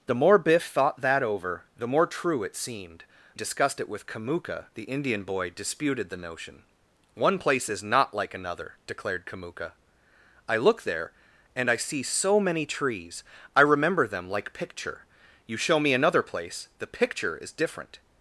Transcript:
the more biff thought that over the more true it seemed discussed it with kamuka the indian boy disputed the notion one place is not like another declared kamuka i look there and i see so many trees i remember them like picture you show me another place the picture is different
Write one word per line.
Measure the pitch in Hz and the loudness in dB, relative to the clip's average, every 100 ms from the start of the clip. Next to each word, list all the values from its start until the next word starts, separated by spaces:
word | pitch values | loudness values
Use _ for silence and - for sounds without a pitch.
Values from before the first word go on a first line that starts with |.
| - | -2
the | |
more | 120 160 202 | 4 6 6
biff | 160 165 | 6 4
thought | - - 143 - | 4 2 2 2
that | 131 135 | 2 2
over | 117 101 90 87 _ | 2 -2 -4 -6 _
the | - 117 | -8 0
more | 143 170 | 4 2
true | - 175 143 | 0 -2 -2
it | 98 | -2
seemed | - - 110 90 82 - - - | -6 -10 -10 -12 -18 -20 -20 -20
discussed | - 107 - 139 - | -10 -8 0 0 0
it | - | -6
with | 104 - | -8 -10
kamuka | 117 110 170 - 82 - | -8 -4 -4 -4 -10 -10
the | - | -14
indian | - 135 139 104 | -6 -4 -2 -2
boy | 95 95 90 | -2 -4 -4
disputed | 87 101 - 147 127 90 | -6 -10 -4 -2 -2 -6
the | 92 | -8
notion | 87 82 - 71 _ _ _ _ _ | -12 -12 -14 -18 _ _ _ _ _
one | - 147 190 | 0 2 2
place | 156 135 - | 2 0 0
is | 98 | -6
not | 104 123 127 | 0 2 2
like | 104 95 | -2 -6
another | 95 90 85 82 - - | -6 -10 -10 -12 -16 -14
declared | - 110 90 - | -8 -6 -6 -8
kamuka | 98 87 - 85 _ _ _ _ _ _ _ - | -12 -14 -10 -12 _ _ _ _ _ _ _ -2
i | 113 | 2
look | 160 226 | 4 2
there | 104 82 82 _ _ _ _ | -4 -6 -6 _ _ _ _
and | 127 123 | -2 0
i | 117 | 0
see | - 147 | 0 -6
so | 120 - 190 208 | -4 -2 2 4
many | 190 165 147 | 2 -2 -4
trees | - 139 107 85 - - - - - | -2 -2 -2 -10 -16 -18 -20 0 6
i | |
remember | 147 147 156 185 113 | 8 8 4 2 0
them | 95 90 | -2 -4
like | 104 - | -6 -6
picture | - 175 - - - _ _ - _ - | -10 -10 -8 -10 -12 _ _ -20 _ -10
you | 110 | -4
show | - 156 | 2 4
me | 147 | 4
another | 127 156 165 | 4 4 4
place | - 90 85 - - _ | 0 -8 -8 -12 -14 _
the | 113 | -14
picture | - 240 - 95 78 | -2 -2 0 -4 -4
is | - | -12
different | - 160 - 69 - _ _ | -4 -4 -4 -16 -20 _ _